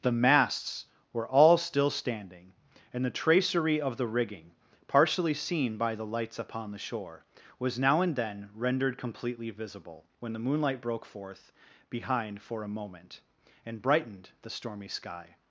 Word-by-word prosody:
The 125 - +2
masts 125 +5 +4 0.3
were 115 -1 -3
all 155 +6 +9
still 145 -4 +1
standing, 95 -9 -6 0.4
and 125 +1 -2
the 125 - -1
tracery 165 -2 +3
of 135 -5 -3
the 125 -3 -1
rigging, 105 -8 -3 0.4
partially 165 -4 +4
seen 145 -6 -1
by 115 0 0
the 110 0 -7
lights 115 +1 -5
upon 110 -2 -7
the 100 - -10
shore, - - -8 0.4
was 125 -1 -2
now 135 +6 +4
and 180 -4 +1
then 100 -5 -4
rendered 125 +2 0
completely 120 -1 -6
visible 100 -7 -12
when 115 -2 -7
the 110 - -7
moonlight 135 +1 0
broke 120 -2 -4
forth 95 -2 -14 0.4
behind 115 -4 -3
for 110 0 -7
a 105 0 -6
moment, 90 -4 -12 0.4
and 115 -1 -10
brightened 125 - +1
the - - -13
stormy 100 -2 -8
sky. 85 -3 -9
115 Hz, 160 wpm, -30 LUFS, 105-135 Hz, 0.4 s, all